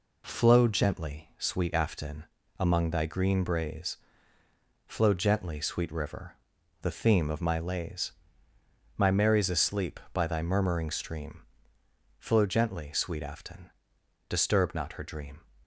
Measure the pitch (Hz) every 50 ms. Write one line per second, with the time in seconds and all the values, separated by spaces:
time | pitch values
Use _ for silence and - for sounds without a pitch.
0 | _ _ _ _ - - - - - 117 120 123 123 117 107 - 104 101 92 -
1 | 82 73 73 78 - _ _ _ - - - 95 90 82 - 80 80 76 - -
2 | 76 73 76 76 76 _ _ _ _ _ _ - 95 87 87 85 85 82 85 80
3 | 78 80 - 92 92 98 98 95 90 90 85 82 80 78 78 80 85 - - _
4 | _ _ _ _ _ _ _ _ _ _ _ _ _ _ _ _ _ _ - -
5 | 110 107 101 87 - 104 104 107 - 87 78 73 - - - - 85 76 76 82
6 | 76 71 - - 85 85 - _ _ _ _ _ _ _ _ _ - 107 - -
7 | - 117 107 90 78 73 78 76 87 85 82 82 82 87 92 90 85 85 - -
8 | - - - _ _ _ _ _ _ _ _ _ _ _ _ _ _ _ _ -
9 | 101 95 95 98 104 110 110 104 98 95 90 - - - 101 101 92 85 - -
10 | - - - 92 85 80 82 78 82 85 92 101 98 92 87 82 80 78 - -
11 | - - 82 78 73 73 78 80 - _ _ _ _ _ _ _ _ _ _ _
12 | _ _ _ _ - - 117 110 104 98 - 113 117 113 98 87 76 76 - -
13 | - - 85 76 73 71 78 - - - - - 87 - _ _ _ _ _ _
14 | _ _ _ _ _ _ - - - - 107 98 92 82 - 82 73 73 - -
15 | 78 - - 78 73 71 69 - - _ _ _ _